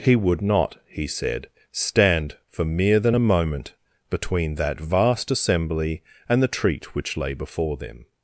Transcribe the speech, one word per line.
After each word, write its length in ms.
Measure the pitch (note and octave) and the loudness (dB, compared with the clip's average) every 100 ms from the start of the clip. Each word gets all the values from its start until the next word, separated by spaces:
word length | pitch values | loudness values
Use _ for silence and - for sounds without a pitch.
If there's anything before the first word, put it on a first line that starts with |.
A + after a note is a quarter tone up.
'He 120 | C3 | 4
would 280 | B2 F#2+ F2 | 4 4 0
not,' 360 | G2+ G2+ D2+ - _ | 2 2 0 -6 _
he 200 | - D2 | -8 -6
said, 420 | - B1+ A#1+ - _ _ | -4 -4 -6 -10 _ _
'stand 640 | - - - G2 E2+ D2+ - _ | -8 -2 4 4 4 -2 -10 _
for 160 | - | -4
mere 340 | D#2+ E2 G2 G#2+ | -2 0 2 4
than 180 | A#2 | 4
a 40 | A#2+ | 2
moment 580 | A2+ F2+ D#2+ C#2+ - _ _ _ _ | 4 2 2 -4 -8 _ _ _ _
between 440 | F2 - F2+ D#2+ D2+ | -6 -2 -2 -2 -2
that 220 | D2+ C#2+ | -4 -4
vast 520 | D#2+ F#2 A#2 A#2+ - | 0 2 2 0 -2
assembly 720 | C3+ - F2 D#2+ D#2+ D#2+ D#2 _ - - | -2 0 0 0 -2 -2 -6 _ -20 -2
and 140 | B2 | 0
the 60 | C3 | 2
treat 460 | - G2+ C#2+ - | 0 0 0 -6
which 220 | C#2+ - - | -8 -6 -6
lay 160 | C#2 | -4
before 440 | C2+ C#2 - D#2+ C#2 | -6 -8 -4 -4 -4
them. 280 | B1 A#1 - _ | -10 -14 -20 _